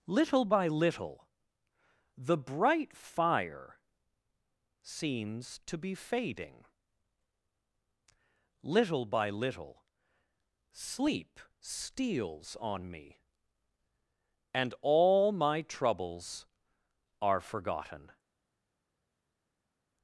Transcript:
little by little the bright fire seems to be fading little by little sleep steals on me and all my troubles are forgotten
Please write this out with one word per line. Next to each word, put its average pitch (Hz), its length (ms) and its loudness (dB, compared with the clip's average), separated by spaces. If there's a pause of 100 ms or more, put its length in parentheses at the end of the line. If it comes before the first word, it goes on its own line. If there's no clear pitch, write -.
little 262 380 4
by 190 220 4
little 151 600 0 (880)
the 135 200 2
bright 196 560 0
fire 95 880 -2 (1000)
seems 120 840 -6
to - 120 -8
be 185 160 -6
fading 127 680 -6 (2000)
little 165 400 2
by 107 260 2
little 101 540 -6 (880)
sleep - 680 -4 (220)
steals 107 1000 -6
on 95 280 -4
me 78 300 -14 (1300)
and 127 280 0
all 190 520 6
my 156 300 0
troubles 90 840 -4 (720)
are 98 200 4
forgotten 85 720 -8 (1900)